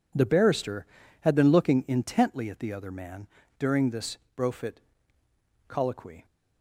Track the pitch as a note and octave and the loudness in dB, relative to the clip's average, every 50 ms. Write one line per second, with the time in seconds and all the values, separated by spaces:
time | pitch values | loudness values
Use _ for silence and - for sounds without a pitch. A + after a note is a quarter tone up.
0 | _ _ _ C#3+ C3 G#2+ D#3 F3 A3 G#3+ D#3 - - G#2 G2+ G#2 - _ _ - | _ _ _ -2 0 2 4 4 4 4 2 0 -6 -10 -10 -12 -12 _ _ -20
1 | - - _ _ _ D#3+ D3 D3 C#3+ C#3+ D3+ F3 - - C#3 C3 - - B2+ B2+ | -20 -20 _ _ _ 2 4 6 6 6 6 6 4 4 0 0 0 0 -2 -2
2 | A#2+ - - - B3 C4 _ C3+ A2+ G#2+ F#2+ _ - G#2+ G2+ G2+ G2 F#2+ F#2 F#2 | -2 -2 0 0 0 0 _ -8 -10 -10 -8 _ -8 -8 -8 -8 -10 -12 -12 -12
3 | F#2 F2 F#2 G2 G#2 _ _ _ _ _ _ _ C#3 C3+ C#3 C#3 C3+ B2+ A2+ A2+ | -12 -12 -14 -16 -16 _ _ _ _ _ _ _ -2 0 2 2 2 0 0 -4
4 | G#2+ - - _ _ _ _ - B2+ B2 A#2+ - - A2 - _ _ _ _ _ | -10 -10 -14 _ _ _ _ -4 -4 -4 -4 -6 -10 -10 -10 _ _ _ _ _
5 | _ _ _ _ _ _ _ _ _ _ _ _ _ _ - C#3+ C3 B2+ - - | _ _ _ _ _ _ _ _ _ _ _ _ _ _ -4 -4 -2 -4 -4 -8
6 | - F#2 E2 E2+ _ _ _ _ _ _ _ _ | -16 -18 -20 -20 _ _ _ _ _ _ _ _